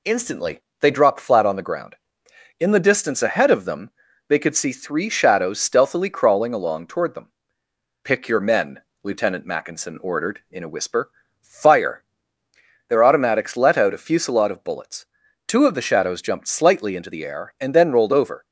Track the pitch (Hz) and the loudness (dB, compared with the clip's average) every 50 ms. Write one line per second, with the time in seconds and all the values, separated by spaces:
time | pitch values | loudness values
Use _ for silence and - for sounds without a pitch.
0 | _ 196 226 247 233 - 139 - 87 82 73 _ _ _ _ _ - 147 123 127 | _ -4 -4 -4 -4 -6 -8 -6 -6 -8 -8 _ _ _ _ _ 0 0 4 6
1 | 147 139 139 - - - 127 113 107 101 98 95 87 90 82 71 53 50 - _ | 4 4 4 0 0 4 4 6 6 4 0 -2 -6 -8 -8 -8 -10 -18 -20 _
2 | _ _ _ _ _ _ _ _ _ _ _ _ 165 196 214 196 165 196 202 - | _ _ _ _ _ _ _ _ _ _ _ _ 0 2 2 4 4 4 2 2
3 | - 156 131 - 117 104 - 180 269 285 - 104 92 90 78 71 98 - _ _ | -2 -6 -4 -2 -4 -2 2 2 4 4 2 0 0 -8 -8 -8 -12 -18 _ _
4 | _ _ _ _ _ _ 143 147 - 156 - - - 139 127 - - - 143 156 | _ _ _ _ _ _ 0 0 0 -2 -2 -2 -4 -6 -8 -8 -12 -6 -6 -6
5 | 190 220 - - - 131 104 95 92 92 107 - - - - 123 135 - - 175 | -4 -4 -4 2 4 4 4 4 0 -4 -4 -6 -6 0 2 2 2 2 0 -6
6 | 190 196 - - - 113 98 101 113 120 120 104 90 82 80 78 85 - - 175 | -6 -6 -4 2 2 2 4 2 0 -4 -4 -4 -4 -4 -6 -6 -10 -10 -6 -6
7 | 175 156 - - - _ _ _ _ _ _ _ _ _ _ _ _ _ _ _ | -6 -6 -6 -12 -20 _ _ _ _ _ _ _ _ _ _ _ _ _ _ _
8 | _ - 131 127 - - 113 104 98 107 113 101 80 71 67 - _ _ _ _ | _ -4 -4 -4 -2 -2 -2 -2 0 0 0 0 -2 -6 -12 -20 _ _ _ _
9 | _ 101 95 - 117 104 92 85 - 87 87 80 - - 85 82 - 87 80 85 | _ -10 -6 -4 -4 -4 -4 -4 -8 -8 -8 -8 -8 -10 -14 -14 -14 -14 -14 -12
10 | - 92 87 78 78 95 104 - _ _ 90 92 85 78 78 76 - - - 117 | -8 -6 -6 -4 -4 -6 -8 -10 _ _ -16 -14 -14 -12 -10 -12 -12 -4 -4 -6
11 | 135 _ _ _ _ _ _ _ _ _ _ - - 151 151 127 92 64 - - | -6 _ _ _ _ _ _ _ _ _ _ 4 4 6 6 6 2 -4 -8 -10
12 | _ _ _ _ _ _ _ _ _ _ _ _ _ _ _ _ _ _ 117 113 | _ _ _ _ _ _ _ _ _ _ _ _ _ _ _ _ _ _ 2 4
13 | 113 127 151 151 131 117 110 107 101 - - 120 123 147 170 147 104 98 87 - | 4 4 4 4 2 0 0 -2 -2 -4 -2 2 2 2 4 4 0 0 0 -6
14 | - - 160 165 - - 123 113 104 101 95 - _ 87 78 65 - _ - - | -6 -4 -2 -2 -2 0 0 0 0 0 -2 -6 _ -10 -10 -10 -12 _ -18 -20
15 | _ _ _ _ _ _ _ _ _ - - 240 294 269 175 131 110 - 123 101 | _ _ _ _ _ _ _ _ _ -2 2 2 2 2 2 -2 -2 0 2 2
16 | 92 90 90 85 - - 98 - _ - - - 156 175 196 - 107 104 92 90 | 2 0 -4 -6 -6 -6 -6 -6 _ -10 -4 2 4 2 2 2 -2 -6 -6 -8
17 | 85 - 87 80 78 71 71 76 98 - _ _ 131 131 135 165 175 165 127 120 | -10 -12 -12 -12 -10 -10 -10 -12 -12 -14 _ _ -10 2 4 4 4 4 4 2
18 | 110 101 127 143 127 - - - _ _ | 2 4 2 0 0 0 -6 -14 _ _